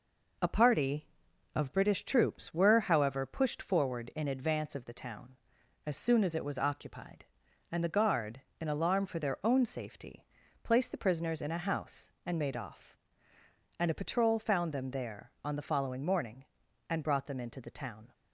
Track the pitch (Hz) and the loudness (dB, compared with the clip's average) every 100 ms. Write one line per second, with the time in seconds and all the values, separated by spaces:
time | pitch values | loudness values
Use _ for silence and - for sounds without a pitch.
0 | _ _ _ _ 175 - 247 190 135 147 | _ _ _ _ -2 4 4 6 0 -2
1 | - _ _ _ _ - 135 190 196 196 | -6 _ _ _ _ -2 0 2 2 0
2 | - 262 127 - - 156 196 226 196 160 | 2 2 2 0 -4 4 6 6 4 4
3 | 143 135 135 - 262 - - 175 135 123 | 4 0 -6 0 0 0 0 0 2 -2
4 | 120 151 143 131 143 156 151 135 120 117 | -6 -4 -2 -2 -2 -2 -2 -6 -8 -10
5 | 127 110 120 - _ _ _ _ - 147 | -8 -10 -14 -20 _ _ _ _ -4 0
6 | - 233 190 156 143 139 143 143 - - | 4 4 4 0 -2 0 -2 -2 -12 -14
7 | - - - _ _ _ _ 170 165 202 | -16 -18 -20 _ _ _ _ -2 0 2
8 | 220 131 107 123 _ _ 156 147 165 196 | 2 2 -2 -10 _ _ -4 0 2 2
9 | 196 165 170 - 226 262 247 - 104 - | 0 -2 -2 0 2 4 2 -2 -6 -10
10 | - - _ _ _ _ - 226 - - | -14 -14 _ _ _ _ 2 2 2 -2
11 | 196 165 165 160 147 165 175 127 85 - | 0 0 -2 -4 -4 -4 -2 -2 -2 -8
12 | - _ 180 170 143 120 98 - - _ | -8 _ -4 -2 -2 -4 -8 -12 -20 _
13 | _ _ _ _ _ _ _ - 170 - | _ _ _ _ _ _ _ -2 -2 0
14 | - - 226 220 - 185 170 139 131 131 | -2 2 2 2 2 0 2 -2 -4 -4
15 | 120 104 - _ 147 143 - 147 135 127 | -6 -8 -16 _ -6 -4 0 0 0 -2
16 | 156 190 117 120 - _ _ _ _ 165 | 0 0 -2 -10 -20 _ _ _ _ -4
17 | 151 139 - 131 120 - 120 - 131 107 | 0 0 0 -6 -6 -8 -8 -8 -8 -10
18 | 110 _ _ | -20 _ _